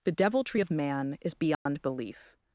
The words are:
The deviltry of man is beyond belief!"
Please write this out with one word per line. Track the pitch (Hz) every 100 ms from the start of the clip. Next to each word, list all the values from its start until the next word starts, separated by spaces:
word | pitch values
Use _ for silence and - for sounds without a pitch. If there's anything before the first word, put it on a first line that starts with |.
The | -
deviltry | 160 196 254 262 226
of | 196
man | 156 143 139 135 147
is | 170
beyond | - 165 151 143 143
belief!" | 135 131 110 - - _ _